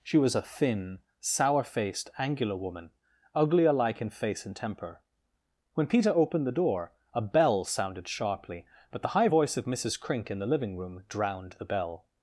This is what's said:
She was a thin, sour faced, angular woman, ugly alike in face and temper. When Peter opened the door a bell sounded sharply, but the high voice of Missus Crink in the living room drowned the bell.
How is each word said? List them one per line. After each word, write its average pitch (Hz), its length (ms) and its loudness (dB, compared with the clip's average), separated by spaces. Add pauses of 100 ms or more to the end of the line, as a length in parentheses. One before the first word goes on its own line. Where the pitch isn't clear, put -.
She - 140 2
was 135 180 4
a 107 60 2
thin, 95 580 -2 (200)
sour 139 440 2
faced, - 540 -4
angular 131 380 -2
woman, 90 340 -8 (460)
ugly 156 300 4
alike 127 360 4
in 110 80 -4
face - 360 -4
and 98 100 -8
temper. 90 480 -8 (720)
When 156 140 0
Peter 220 240 4
opened 160 360 2
the 127 40 0
door 123 420 -2 (200)
a 123 80 0
bell 110 440 4
sounded 95 420 -4
sharply, 92 580 -6 (240)
but - 140 -8
the - 100 -2
high 220 140 4
voice 160 320 4
of 123 100 -4
Missus 127 300 -4
Crink 123 340 -6
in 98 80 -4
the 98 80 -2
living 120 300 -2
room 90 320 -10
drowned 98 500 -4
the 110 60 -8
bell. 85 400 -4 (180)